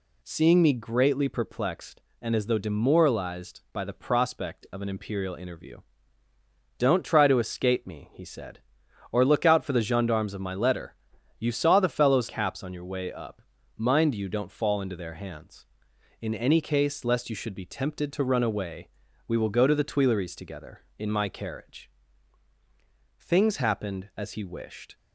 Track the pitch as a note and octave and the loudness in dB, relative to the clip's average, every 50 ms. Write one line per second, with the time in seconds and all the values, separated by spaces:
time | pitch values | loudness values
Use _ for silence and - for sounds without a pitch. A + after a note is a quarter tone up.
0 | _ _ _ _ _ - - - D3+ D#3+ F3 F3+ E3+ D3+ C3 A#2+ G2+ - A2+ B2 | _ _ _ _ _ -12 -2 2 4 6 6 8 6 6 4 2 -4 -2 2 4
1 | C3 D3 C3 C#3 C#3+ C3+ - - A2 - - - G#2+ F#2 E2+ - - - - _ | 4 4 4 2 -2 -2 0 -2 -4 -4 -4 -6 -4 -4 -6 -8 -14 -20 -20 _
2 | _ _ _ _ B2 A#2 A2+ A2 G#2 G#2 A#2 G#2+ G2 G#2+ G#2 G#2+ A2+ C3 D3+ E3+ | _ _ _ _ -4 0 0 0 0 0 -2 0 0 -2 -2 0 2 4 4 4
3 | E3 C#3+ A#2+ G2+ F#2 F2+ F2 F2+ F2+ - - - _ _ _ G#2+ G2 G2 G2 _ | 4 4 2 0 -4 -6 -8 -8 -10 -14 -16 -20 _ _ _ -6 -6 -6 -8 _
4 | - - B2 A#2+ B2 B2 - - F#2+ E2+ - _ - - - G2 G2+ G2+ G2 F#2+ | -4 0 2 2 2 0 -2 -8 -8 -8 -8 _ -16 -14 -10 -8 -6 -6 -6 -8
5 | - - G#2+ G2+ F#2+ F#2 F2 C#2+ F2+ F2+ F2 D#2 - C#2 A1+ - _ _ _ _ | -8 -6 -4 -4 -4 -4 -6 -8 -10 -12 -12 -12 -14 -16 -16 -16 _ _ _ _
6 | _ _ _ _ _ _ _ _ _ _ _ _ _ _ _ _ A#2+ C3 D#3+ F#3 | _ _ _ _ _ _ _ _ _ _ _ _ _ _ _ _ 2 4 4 2
7 | - - - D3+ D3 C#3 C3+ B2 A2+ - - - - B2 B2+ - _ - E2 D2 | 2 2 4 6 6 6 4 2 2 -2 -4 -2 0 0 0 0 _ -10 -14 -14
8 | E2 - - - F#2 - - - C#2+ C2 - - _ _ _ _ _ _ _ _ | -16 -18 -16 -16 -14 -14 -12 -14 -14 -14 -16 -20 _ _ _ _ _ _ _ _
9 | - - - A#2+ B2+ C3+ D3+ D3 - E3 E3 D#3 - - C3 A#2+ A2 G2+ A#2+ A#2+ | -14 -2 2 2 4 4 4 4 6 4 4 4 2 0 0 0 2 2 2 2
10 | A#2+ A2+ A#2 A2 G#2+ G2+ G2 F#2+ F#2+ F#2 F#2 G2 A2 C3 B2 F#2 C2+ - _ _ | 2 2 2 0 0 -2 -4 -6 -6 -6 -4 0 0 0 0 0 -6 -12 _ _
11 | _ _ - - _ _ _ _ A2+ A#2+ A#2+ - - E3 F3+ G3+ F#3 E3 - - | _ _ -20 -20 _ _ _ _ -4 -4 -4 0 2 4 4 4 4 2 2 2
12 | D3+ C#3 C#3 B2+ A2+ - - - G#2+ F#2+ - - - F2+ F#2 F2 F2+ F#2 F#2+ F#2 | 4 4 4 2 2 -2 -4 -4 -4 -4 -4 -6 -12 -10 -10 -10 -8 -6 -6 -4
13 | F#2 F2+ - E2 D#2+ B1 - _ _ _ _ _ _ _ _ - A2 A#2+ C3+ D3+ | -4 -6 -6 -8 -12 -12 -14 _ _ _ _ _ _ _ _ -4 0 2 4 4
14 | D#3+ D#3 B2 G2+ G2 F#2+ F#2+ G#2 G2+ F#2+ - - A2+ G#2 G#2 G2+ G2 F#2+ F2+ E2 | 2 2 0 -2 -4 -4 -4 -4 -6 -8 -6 -2 0 0 0 0 -2 -6 -6 -6
15 | E2 E2 D#2+ E2+ G2+ F#2+ E2 D2+ D#2 - - - _ _ _ _ _ _ _ _ | -8 -10 -8 -8 -10 -10 -10 -12 -14 -18 -20 -20 _ _ _ _ _ _ _ _
16 | _ _ _ _ - A2 G#2+ G2+ A#2+ C3 D#3 E3 - - D3+ C#3+ D3 C#3+ - - | _ _ _ _ -6 -4 -4 0 2 2 2 2 2 2 0 2 2 0 -2 -4
17 | - A#2+ A#2+ A#2+ - - A2 - - A2+ F#2+ G2 F#2 - - - B2+ D3+ - - | 0 0 0 0 -2 -6 -8 -6 -6 -8 -8 -8 -10 -12 -6 -4 -4 -4 -2 -4
18 | D3+ D3 - - C3+ B2+ C3 B2 B2 A#2 G#2+ G#2 F#2 E2+ D#2+ D#2+ - _ _ _ | -6 -4 -2 -2 0 0 2 2 2 0 0 -2 -4 -4 -8 -10 -12 _ _ _
19 | _ _ _ _ _ - A2+ A#2 A2 G#2+ G2+ A#2 B2+ C#3 D3+ C#3+ C#3+ - - C#3+ | _ _ _ _ _ -2 0 0 2 2 4 4 4 4 4 2 0 0 2 2
20 | C3+ B2+ A#2 G#2 F#2 F2 - - F#2 D#2+ D#2+ D2 D2 C2+ - - _ _ _ - | 4 4 4 2 0 -4 -8 -14 -12 -12 -12 -14 -14 -16 -18 -18 _ _ _ -6
21 | G#2+ G#2 G#2+ G#2+ G#2 G2+ - - G#2+ F2+ D#2 C2+ - _ - - - _ _ _ | -4 -2 0 0 -2 -2 -6 -8 -8 -8 -8 -10 -14 _ -20 -20 -20 _ _ _
22 | _ _ _ _ _ _ _ _ _ _ _ _ _ _ _ _ _ _ _ _ | _ _ _ _ _ _ _ _ _ _ _ _ _ _ _ _ _ _ _ _
23 | _ _ _ _ _ - E3+ F3+ G#3+ A3 - - B2+ A2+ G2+ - - G2+ G2 F#2+ | _ _ _ _ _ 0 2 4 4 2 0 0 0 0 0 0 -2 -4 -4 -6
24 | F#2+ - _ - G#2+ - - A2 G2+ F2+ F2 D2 - - - - - - - _ | -8 -10 _ -8 -8 -8 -6 -8 -8 -8 -8 -10 -12 -12 -14 -18 -18 -20 -20 _
25 | _ _ | _ _